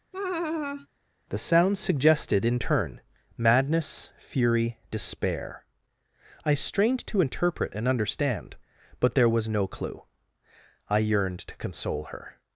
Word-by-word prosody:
The - - -4
sounds 180 +4 +4
suggested 150 -8 +3
in 120 +1 +2
turn 110 - -1 0.3
madness, 135 +8 +2
fury, 115 -2 0
despair. 110 -3 -2 0.8
I 150 -1 +3
strained 220 - +2
to 200 - +1
interpret 175 - 0
and 115 +4 -2
understand, 125 +1 -1 0.5
but 125 -1 +2
there 125 -4 +5
was 115 -1 +1
no 105 -3 0
clue. - - -8 0.8
I 105 0 +3
yearned 100 -4 0
to - - -12
console 75 0 -4
her. - - -12
120 Hz, 115 wpm, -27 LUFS, 110-150 Hz, 0.8 s, there